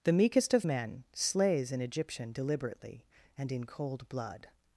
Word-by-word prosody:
The 165 - +5
meekest 240 +7 +6
of 235 -7 +4
men 130 -5 -2
slays 175 -9 +3
an 130 - -2
Egyptian 125 -2 -4
deliberately 135 +1 -5 0.3
and 135 -1 -5
in 125 -2 -4
cold 135 -1 -7
blood. 115 -5 -7
135 Hz, 150 wpm, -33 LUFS, 125-170 Hz, 0.3 s, meekest